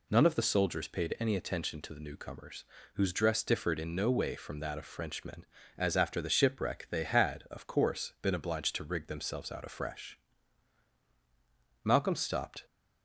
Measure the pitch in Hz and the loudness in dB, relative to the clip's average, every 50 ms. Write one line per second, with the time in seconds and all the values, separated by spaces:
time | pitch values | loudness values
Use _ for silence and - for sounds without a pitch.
0 | _ _ 104 113 143 165 156 - - - - 101 98 90 - 80 - - - - | _ _ 6 6 6 6 4 2 0 4 4 4 4 4 2 -4 -6 -4 -2 -2
1 | 87 80 - - 113 113 104 92 - - 95 87 80 - - 78 - - 76 73 | 0 0 0 -2 0 0 0 0 0 -2 -2 -2 -2 -4 -6 -8 -8 -8 -10 -8
2 | 76 73 73 - - - 73 - - 78 - - - _ - - - - _ - | -8 -8 -8 -8 -10 -10 -10 -10 -12 -14 -14 -16 -16 _ -20 -20 -20 -8 _ 2
3 | 101 92 90 - 107 110 110 - - - 117 - - 90 80 76 80 82 85 90 | 2 2 4 4 4 4 4 2 2 2 2 2 2 -2 -2 0 -2 -2 0 0
4 | 101 120 131 113 82 71 - - - - 80 73 78 76 76 73 - - - - | 2 2 2 2 0 0 -2 -6 -8 -8 -6 -4 -4 -4 -4 -6 -8 -10 -8 -8
5 | 82 78 - - - - - 87 - _ _ - - - _ - 90 87 82 92 | -6 -6 -6 -8 -10 -10 -12 -12 -16 _ _ -20 -20 -20 _ -2 0 2 4 2
6 | 87 - - 90 78 78 - - 139 131 135 - - 60 - - - _ 85 82 | 2 2 0 -2 -2 0 4 4 4 4 4 0 -4 -4 -4 -6 -6 _ -2 -2
7 | 78 - 120 120 104 71 67 - - - - - - - - 147 120 87 - - | -2 2 4 4 4 4 0 -6 -10 -12 -12 -12 -12 -2 2 2 2 2 0 -4
8 | - - _ _ - 95 92 85 73 85 80 78 76 - - - 80 76 87 82 | -8 -10 _ _ 0 0 0 0 0 -2 -2 -2 -2 -4 -4 -4 -4 -4 -4 -4
9 | 80 - 78 76 - - 76 73 - - - - - - - - 62 57 - - | -4 -6 -6 -6 -4 -6 -6 -6 -6 -8 -8 -8 -8 -10 -6 -6 -6 -6 -6 -10
10 | - - - _ _ _ _ _ _ _ _ _ _ _ _ _ _ _ _ _ | -14 -16 -16 _ _ _ _ _ _ _ _ _ _ _ _ _ _ _ _ _
11 | _ _ _ _ _ _ _ _ _ _ _ _ _ _ _ _ _ 107 117 143 | _ _ _ _ _ _ _ _ _ _ _ _ _ _ _ _ _ 4 4 4
12 | 143 190 180 - - - - 71 67 - - - - _ _ _ _ _ _ _ | 4 2 -2 0 -2 -2 -2 -2 -2 -4 -12 -16 -16 _ _ _ _ _ _ _